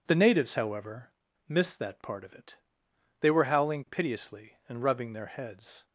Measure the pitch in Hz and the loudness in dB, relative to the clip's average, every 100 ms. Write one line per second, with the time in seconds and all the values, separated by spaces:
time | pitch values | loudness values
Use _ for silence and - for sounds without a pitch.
0 | - 165 214 190 127 - 110 104 104 110 | 2 6 6 6 2 -2 -2 -4 -10 -14
1 | - _ _ _ _ 156 175 - 104 - | -18 _ _ _ _ 0 0 -4 -8 -8
2 | - 101 95 - - - _ _ _ _ | -10 -10 -10 -20 -20 -20 _ _ _ _
3 | _ _ 151 160 131 147 151 147 - - | _ _ 4 4 4 4 2 -2 -6 -4
4 | 165 110 - 104 107 _ _ 120 135 123 | -2 -4 -8 -16 -20 _ _ -2 0 0
5 | 117 110 104 - 120 95 - - _ | -4 -10 -10 -10 -12 -12 -18 -18 _